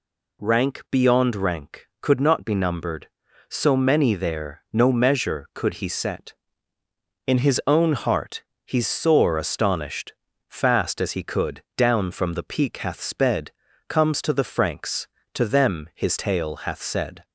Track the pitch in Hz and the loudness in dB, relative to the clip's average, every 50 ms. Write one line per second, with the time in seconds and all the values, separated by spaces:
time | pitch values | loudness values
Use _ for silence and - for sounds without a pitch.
0 | _ _ _ _ _ _ _ _ 104 104 113 117 127 139 - - - _ - 131 | _ _ _ _ _ _ _ _ -2 0 2 2 2 0 -2 -8 -8 _ 0 4
1 | 127 123 123 127 127 123 113 101 95 92 87 80 73 - - - - _ _ _ | 4 6 6 4 4 2 0 0 -2 -2 -2 -4 -8 -14 -20 -20 -20 _ _ _
2 | - - 139 120 135 151 165 - - 110 104 98 95 90 87 85 80 85 80 76 | 0 0 0 2 4 2 2 0 0 -2 0 0 0 0 -2 -2 -4 -6 -6 -8
3 | - _ _ _ _ _ _ _ _ _ - - - 156 135 131 131 131 143 156 | -10 _ _ _ _ _ _ _ _ _ -10 0 2 2 4 4 4 2 4 4
4 | 147 123 104 85 90 85 80 78 76 73 71 - _ _ - 110 120 131 127 117 | 4 2 2 0 0 -2 -2 -4 -6 -8 -12 -14 _ _ 2 4 4 4 4 4
5 | 120 131 143 135 - 92 80 73 71 _ _ - - 107 90 - 98 87 - - | 4 2 2 0 0 -4 -4 -4 -6 _ _ -4 -4 -4 -2 -2 -8 -6 -6 -4
6 | - 107 87 - _ - _ _ _ _ _ _ _ _ _ _ _ _ _ _ | -6 -6 -6 -8 _ -20 _ _ _ _ _ _ _ _ _ _ _ _ _ _
7 | _ _ _ _ _ - 131 123 127 143 127 - - - 147 165 170 165 147 - | _ _ _ _ _ 0 0 2 4 2 2 2 2 2 2 4 4 2 0 0
8 | - 120 104 80 - - - - _ _ _ _ _ - - 123 113 - - - | 0 0 0 0 -2 -6 -14 -16 _ _ _ _ _ -4 -2 -2 -2 -2 -6 -2
9 | - 165 160 143 107 90 82 80 80 - - - 117 101 92 82 76 69 - - | 2 4 6 6 6 4 2 0 -2 -4 -2 0 2 2 2 0 -2 -8 -10 -12
10 | - - _ _ _ _ _ _ _ _ - - - 127 123 110 87 - - - | -12 -14 _ _ _ _ _ _ _ _ -6 0 2 4 4 2 2 0 -2 -4
11 | 92 - - 92 87 - - 104 87 76 71 - _ _ _ - 120 120 120 110 | -4 -2 -2 -6 -6 -2 -2 -2 -2 -2 -4 -10 _ _ _ 0 2 2 4 2
12 | 95 90 85 - 92 87 85 85 82 _ - - 147 - - - - 95 90 - | 0 -2 -2 -2 -2 -2 -2 -4 -6 _ -2 -2 -2 -2 -2 -6 -6 -6 -6 -6
13 | - - - - 135 127 107 82 76 - _ _ _ _ _ _ _ _ - 160 | -10 -12 -2 0 0 2 2 0 -4 -8 _ _ _ _ _ _ _ _ 0 2
14 | 156 156 151 - - - 139 131 131 - - - 107 87 73 71 - - - - | 2 2 0 -2 -2 -2 0 0 -2 -2 0 0 0 0 -2 -6 -10 -10 -8 -10
15 | - _ _ _ _ _ _ - 120 104 117 139 139 117 90 78 76 - _ _ | -10 _ _ _ _ _ _ -2 -2 2 2 2 2 2 0 -4 -8 -14 _ _
16 | - 90 - - - 107 95 87 80 78 78 - - - 78 - - - - 101 | -2 -2 -2 -2 -2 -2 -2 0 -2 -4 -6 -6 -6 -8 -8 -8 -10 -6 -4 -4
17 | 80 71 - - _ _ | -4 -6 -10 -18 _ _